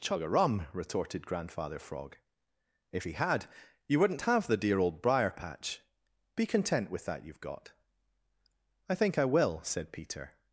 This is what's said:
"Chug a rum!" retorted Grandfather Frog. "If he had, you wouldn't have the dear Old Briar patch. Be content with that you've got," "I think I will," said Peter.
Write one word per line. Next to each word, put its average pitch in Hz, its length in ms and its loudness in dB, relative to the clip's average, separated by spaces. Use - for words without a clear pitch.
"Chug 92 200 -2
a 80 60 -4
rum!" 110 460 2
retorted 90 520 -4
Grandfather 82 540 -6
Frog. 69 380 -12
"If 92 120 -4
he 85 80 -6
had, 139 340 0
you 143 120 4
wouldn't 185 240 2
have 233 240 2
the 110 100 4
dear 101 220 2
Old 87 220 2
Briar 120 280 4
patch. - 520 -8
Be 226 100 0
content 170 440 0
with 87 160 -8
that 76 200 -6
you've 78 160 -14
got," - 320 -12
"I 185 80 0
think 190 240 2
I 139 60 6
will," 127 380 2
said - 280 -6
Peter. 76 420 -12